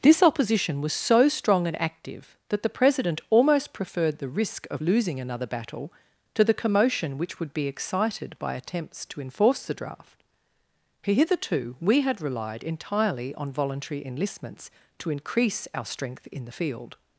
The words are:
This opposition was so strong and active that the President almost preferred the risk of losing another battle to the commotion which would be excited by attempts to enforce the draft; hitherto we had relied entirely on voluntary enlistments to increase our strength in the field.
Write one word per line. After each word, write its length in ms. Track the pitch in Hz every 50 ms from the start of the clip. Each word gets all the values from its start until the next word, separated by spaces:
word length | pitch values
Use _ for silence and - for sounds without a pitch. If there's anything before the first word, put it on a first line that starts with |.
This 220 | - 285 320 - 370
opposition 580 | 320 - - 247 185 226 196 - - 143 143
was 120 | 143 151 -
so 360 | - - - 233 233 269 294
strong 380 | - - - - 196 180 175
and 120 | 170 156 -
active 560 | 165 160 _ _ - - 104 98 135 - _ _ _ _
that 140 | 208 208 -
the 60 | 220
President 520 | - - 254 277 269 - 208 180 156 - _ _
almost 420 | 220 226 262 302 294 277 - -
preferred 460 | - - - - - 175 165 156 151
the 100 | - 143
risk 380 | 127 135 185 220 - - - - -
of 120 | 151 135
losing 400 | 151 165 202 240 220 185 139 131
another 280 | 127 123 123 117 123
battle 440 | 117 127 117 113 - - - 135 165 _ _ _ _ _ _ _ _ _
to 80 | - 214
the 100 | 208 214
commotion 640 | - - 220 202 202 226 254 - - - 143 135
which 220 | 135 165 - - -
would 120 | 170 147
be 160 | _ 156 143
excited 720 | 139 135 - - - - 185 214 226 - - 151 - -
by 160 | _ 156 - 127
attempts 540 | 127 - - - 175 156 - - - -
to 140 | _ - 151
enforce 440 | 135 131 - - 202 240 269 - -
the 80 | - 139
draft; 500 | - - 107 - _ - _ _ _ _ _ _ _ _ _ _ _ _ _ _ _ _ _ _ _
hitherto 760 | - 202 202 220 320 - 370 339 - - 180 139 120 120 127 _
we 200 | 170 185 240 285
had 200 | 262 269 247 202
relied 420 | 156 143 127 117 110 110 110 113 -
entirely 720 | 165 165 151 - - 202 208 220 208 143 120 123 131 -
on 160 | - 143 139
voluntary 540 | 131 147 143 139 135 139 - - 151 143 -
enlistments 640 | 131 123 135 190 202 - - - 117 - - - - _ _ _ _ _ _
to 100 | - 170
increase 580 | 151 139 _ - - 240 247 214 - - - - -
our 120 | 135 117
strength 420 | - - - 135 123 127 143 _
in 180 | - - 147 123
the 60 | 117
field. 480 | - - 175 151 120 117 123 - - _ _ _ _